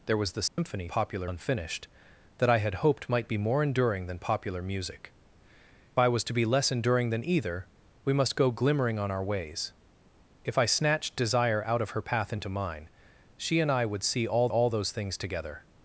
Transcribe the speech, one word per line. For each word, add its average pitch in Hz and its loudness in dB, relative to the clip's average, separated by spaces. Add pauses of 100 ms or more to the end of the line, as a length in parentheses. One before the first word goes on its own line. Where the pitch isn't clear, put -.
There 110 2
was 104 0
the 95 -6
symphony, 98 -4
popular 92 -2
unfinished, 90 -4 (500)
that 120 4
I 117 6
had 104 0
hoped - 0
might 120 0
be 110 0
more 117 2
enduring 120 2
than 90 -6
popular 92 -2
music. 95 -6 (840)
I 123 6
was 120 2
to 123 -6
be 117 2
less 131 2
enduring 123 2
than 113 -2
either, 101 -2 (360)
we 139 2
must 139 2
go 131 4
glimmering 123 2
on 101 -2
our 95 -2
ways. 87 -4 (720)
If - 0
I 123 6
snatched - 0
Desire 117 2
out 117 0
of 104 -4
her 107 -2
path 110 -2
into 101 -6
mine, 85 -4 (460)
she - -2
and 151 2
I 123 2
would 104 -4
see 120 0
all 117 2
all 117 2
those 107 0
things 101 -4
together. 82 -6 (180)